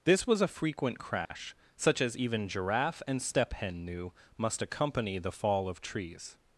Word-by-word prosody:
This 180 Hz, +4 st, +7 dB
was 225 Hz, -4 st, +5 dB
a 195 Hz, -, +7 dB
frequent 150 Hz, -7 st, -2 dB
crash, -, -, -5 dB, 0.2 s
such -, -, +5 dB
as 120 Hz, -3 st, +1 dB
even 115 Hz, -5 st, -1 dB
Giraffe 100 Hz, -, 0 dB
and 135 Hz, -1 st, -1 dB
Step -, -, +2 dB
Hen 90 Hz, -5 st, -5 dB
knew 90 Hz, +1 st, -8 dB, 0.2 s
must 115 Hz, -1 st, 0 dB
accompany 125 Hz, -10 st, -1 dB
the 90 Hz, +1 st, -4 dB
fall 100 Hz, -3 st, +2 dB
of 90 Hz, -1 st, -7 dB
trees. 90 Hz, -7 st, -8 dB
110 Hz, 175 wpm, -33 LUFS, 95-135 Hz, 0.2 s, This